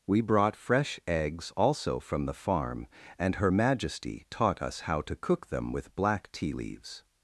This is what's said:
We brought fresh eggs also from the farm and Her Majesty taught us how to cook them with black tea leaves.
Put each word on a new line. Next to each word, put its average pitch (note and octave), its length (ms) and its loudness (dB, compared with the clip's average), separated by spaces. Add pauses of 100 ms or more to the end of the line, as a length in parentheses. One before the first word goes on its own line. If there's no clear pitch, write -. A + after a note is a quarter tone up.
We G2+ 140 4
brought G#2+ 340 4
fresh - 520 0
eggs D#2+ 480 -2
also G2 440 2
from D2 260 -2
the C2+ 80 -4
farm B1+ 540 -2 (320)
and F#2 160 2
Her G2 160 2
Majesty G2 800 0
taught G#2 320 0
us C2 180 -6
how D#2 220 -2
to - 120 -8
cook - 340 -2
them B1 260 -4
with - 240 -8
black G2+ 360 -2
tea D2 220 -4
leaves. A1 540 -10 (180)